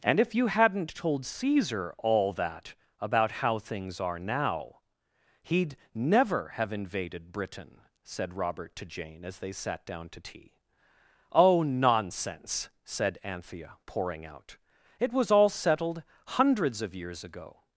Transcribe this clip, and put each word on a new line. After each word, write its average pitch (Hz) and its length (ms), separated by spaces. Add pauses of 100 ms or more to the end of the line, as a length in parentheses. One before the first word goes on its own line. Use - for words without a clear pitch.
"And 135 160
if 240 140
you 240 140
hadn't 196 480
told 143 300
Caesar 135 720
all 107 360
that 82 420 (240)
about 110 320
how 113 280
things 95 400
are 87 200
now, 95 600 (640)
he'd 165 320 (180)
never 156 560
have 110 240
invaded 90 580
Britain," 90 500 (220)
said 90 300
Robert 85 440
to - 80
Jane 82 380
as 92 160
they 95 120
sat 92 340
down 85 240
to - 100
tea. - 400 (720)
"Oh, 175 320
nonsense," 117 1040 (160)
said 98 380
Anthea, 87 640
pouring 87 400
out; 73 320 (420)
"it 226 120
was 240 200
all 208 180
settled 165 540 (240)
hundreds 202 540
of 95 140
years 87 280
ago." 85 400 (120)